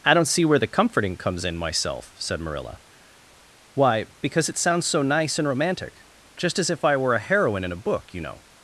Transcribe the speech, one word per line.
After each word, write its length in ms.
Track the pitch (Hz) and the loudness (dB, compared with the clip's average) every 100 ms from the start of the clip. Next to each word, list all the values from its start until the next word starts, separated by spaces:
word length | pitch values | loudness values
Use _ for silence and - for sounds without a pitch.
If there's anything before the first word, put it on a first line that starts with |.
"I 100 | 151 | 6
don't 120 | 165 160 | 4 4
see 180 | - | 2
where 120 | 160 143 | 4 4
the 100 | 110 | 4
comforting 480 | - 226 - 101 | 2 2 0 -2
comes 300 | 87 101 90 | -4 -4 -2
in 140 | 90 85 | -4 -4
myself," 520 | 82 78 78 65 - - | -4 -2 -4 -6 -12 -12
said 220 | - 85 | -6 -6
Marilla. 400 | 80 71 60 - - - - - - - - - - | -6 -8 -10 -16 -20 -20 -20 -20 -20 -20 -20 -20 -8
"Why, 320 | - 135 110 - - | 2 4 2 -4 -6
because 300 | 143 170 156 | -2 0 -2
it 80 | - | -2
sounds 300 | 175 170 - | 0 0 0
so 160 | 165 | 0
nice 340 | 139 151 156 - | 2 0 0 -2
and 100 | 147 | -2
romantic, 580 | 127 165 180 - - - - - | 0 -2 -4 -8 -16 -20 -20 -20
just 220 | - 175 - | -6 -4 -2
as 140 | 175 | -2
if 120 | 165 | 0
I 140 | 156 139 | 2 2
were 160 | 131 | 2
a 60 | 113 | 0
heroine 440 | - 196 156 101 | 2 2 2 0
in 80 | 90 | -4
a 120 | 87 | -4
book, 280 | 208 - - | -4 -4 -6
you 100 | 90 | -10
know. 200 | 73 50 - - | -10 -12 -20 -20